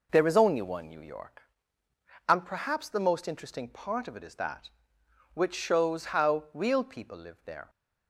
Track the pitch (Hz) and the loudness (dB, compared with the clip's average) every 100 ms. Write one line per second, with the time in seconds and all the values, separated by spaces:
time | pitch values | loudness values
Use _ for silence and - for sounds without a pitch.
0 | _ 160 156 180 220 135 92 90 80 80 | _ 4 6 6 6 4 -4 -8 -10 -16
1 | 76 58 - - _ _ _ _ _ _ | -14 -14 -14 -20 _ _ _ _ _ _
2 | _ - - 175 180 185 262 302 - 208 | _ -8 2 2 2 -8 -4 -4 -2 2
3 | 185 170 180 151 - - 120 - - 233 | 2 2 -2 -8 -10 -10 -10 -12 -6 -6
4 | 226 104 82 - 82 - - _ _ _ | -6 -12 -16 -6 -6 -6 -16 _ _ _
5 | _ _ _ - 180 - - 170 165 165 | _ _ _ -2 -2 -2 2 4 4 0
6 | - 175 151 151 151 147 214 262 254 - | -2 2 4 2 -2 -4 0 0 -2 -10
7 | 101 87 85 82 - 78 - _ _ _ | -14 -14 -16 -16 -14 -14 -14 _ _ _